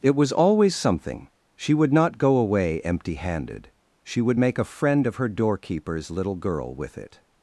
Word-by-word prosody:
It 140 +1 +4
was 145 -1 +3
always 195 +3 +5
something, - - -3 0.3
she 150 - 0
would 150 -2 +3
not 160 +2 +4
go 135 -2 +4
away 100 -8 0
empty 85 0 -4
handed, 85 -2 -8 0.3
she 120 - -3
would 120 +1 +1
make 125 0 +2
a - - +1
friend 145 -2 +1
of 120 - -3
her 130 -1 -2
doorkeeper's 95 -7 -4
little 95 +3 -4
girl 65 -7 -5
with - - -11
it. - - -17
120 Hz, 185 wpm, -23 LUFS, 90-145 Hz, 0.3 s, always